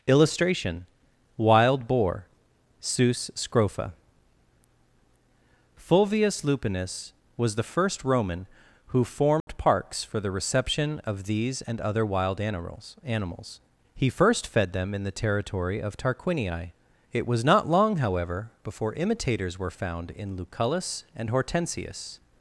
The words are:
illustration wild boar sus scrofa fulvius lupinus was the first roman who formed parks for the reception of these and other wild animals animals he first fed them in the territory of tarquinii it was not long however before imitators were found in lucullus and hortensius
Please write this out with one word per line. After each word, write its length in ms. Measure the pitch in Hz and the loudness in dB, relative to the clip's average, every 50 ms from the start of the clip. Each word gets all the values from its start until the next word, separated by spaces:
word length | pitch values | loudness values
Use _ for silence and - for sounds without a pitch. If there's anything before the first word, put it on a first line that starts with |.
| _ | _
illustration 800 | - 131 143 156 151 - - 170 180 185 - - 98 82 85 90 _ _ _ _ _ _ _ _ _ _ | 6 6 8 6 6 4 0 0 0 0 -2 -2 -4 -4 -6 -10 _ _ _ _ _ _ _ _ _ _
wild 500 | - 113 110 110 113 117 127 139 135 117 | 2 6 8 8 8 8 6 4 2 0
boar 400 | 117 127 127 104 87 - - - _ _ _ _ _ _ _ _ _ _ _ | 0 2 2 2 2 0 -4 -10 _ _ _ _ _ _ _ _ _ _ _
sus 500 | - - - - 123 123 120 - - - _ | -8 -6 2 4 4 4 4 0 -6 -10 _
scrofa 560 | - - - - 123 107 95 - - - - - _ _ _ _ _ _ _ _ _ _ _ _ _ _ _ _ _ _ _ _ _ _ _ _ _ _ _ _ _ _ _ _ _ _ _ _ | -10 -10 0 2 2 2 4 0 -4 -8 -8 -8 _ _ _ _ _ _ _ _ _ _ _ _ _ _ _ _ _ _ _ _ _ _ _ _ _ _ _ _ _ _ _ _ _ _ _ _
fulvius 640 | - - - 165 185 208 196 214 214 214 208 - - | -20 0 2 4 4 4 4 2 2 2 0 0 -2
lupinus 720 | - 147 139 131 - 110 95 92 92 92 - - - - _ _ _ _ _ | 0 -2 -2 0 0 -2 -2 -2 -4 -4 -8 -12 -14 -16 _ _ _ _ _
was 200 | - 120 117 104 | -2 -2 0 0
the 80 | 113 110 | -2 -4
first 420 | - - 170 185 196 - - - | -2 0 0 0 0 -2 -4 0
roman 400 | 131 131 123 107 90 85 90 92 - - - - - _ _ _ | 0 2 2 2 -2 -4 -6 -8 -14 -18 -20 -20 -20 _ _ _
who 160 | - - 127 120 | 0 0 0 0
formed 540 | - - - 143 147 151 160 _ - - | 0 0 0 2 2 2 2 _ -6 -14
parks 440 | - - 156 110 95 - - - - | 0 2 2 2 2 0 -6 -10 -10
for 200 | - - - 110 | -10 -6 -6 -4
the 100 | 95 101 | -2 -2
reception 680 | 92 98 - - - 131 123 - - - 147 151 151 151 - | -4 -2 -4 0 0 0 0 0 -2 -2 -2 -2 -4 -4 -6
of 200 | 110 104 98 95 | -6 -6 -6 -4
these 340 | 101 110 107 117 127 131 - | -2 -2 0 0 -2 -4 -6
and 220 | - - 113 107 | -8 -8 -8 -4
other 240 | - 107 101 113 110 | -4 -2 0 0 0
wild 340 | 104 98 95 92 95 95 104 | 0 0 0 0 0 -2 -2
animals 560 | 104 107 104 87 85 - - 113 - - - - - | -2 -4 -4 -4 -8 -10 -12 -14 -18 -20 -20 -14 -6
animals 560 | 139 113 110 98 85 - - - - - - _ _ _ _ _ _ _ | -4 -2 -2 -2 -4 -6 -10 -12 -16 -18 -20 _ _ _ _ _ _ _
he 140 | - 135 | 0 0
first 400 | 127 - - 165 226 240 - - | 0 4 4 4 4 4 2 -4
fed 240 | - - 117 101 90 | 0 0 0 0 2
them 220 | 90 92 92 98 104 | 0 -4 -2 -2 -4
in 100 | 98 98 | -4 -4
the 160 | 98 - - | -4 -4 -2
territory 640 | - 107 101 104 101 - - 95 87 90 98 110 | 0 0 0 0 -2 -4 -4 -2 -2 -2 -2 -4
of 160 | - 104 - | -4 -6 -8
tarquinii 760 | - - 131 123 - - 180 175 151 113 90 85 82 85 85 - _ _ _ _ _ _ _ | -4 -4 -4 -4 -2 -2 -2 -2 0 -2 -2 -4 -6 -8 -10 -14 _ _ _ _ _ _ _
it 160 | - 120 76 | -4 -2 0
was 160 | 104 120 117 117 | 0 0 2 4
not 240 | 143 185 214 - | 4 4 4 4
long 300 | - 165 185 214 220 214 | 2 2 4 4 2 2
however 540 | 160 127 104 92 90 85 85 87 92 110 113 _ _ _ | 0 0 0 0 0 -2 -2 -4 -6 -8 -10 _ _ _
before 300 | 110 - - 113 110 107 | -14 -8 -4 -4 -4 -2
imitators 640 | - 170 214 233 226 - 135 117 95 95 90 85 | -2 -2 -2 -2 0 0 -2 0 0 -2 -6 -4
were 140 | 95 95 87 | -4 -6 -6
found 400 | - - 101 90 85 85 85 85 | -6 -6 -6 -6 -6 -6 -8 -10
in 260 | - - 104 98 95 | -10 -10 -8 -8 -6
lucullus 680 | 92 90 - - - 117 120 156 185 180 - - - - _ _ | -8 -10 -10 -4 -2 -2 0 0 -2 -4 -6 -10 -10 -12 _ _
and 160 | - 113 110 | -8 -6 -2
hortensius 880 | 117 131 127 - - 170 170 - - - - - - - - - - - _ _ _ _ | -2 -2 -2 0 -2 -2 -2 -2 -6 -8 -8 -10 -10 -12 -14 -14 -16 -18 _ _ _ _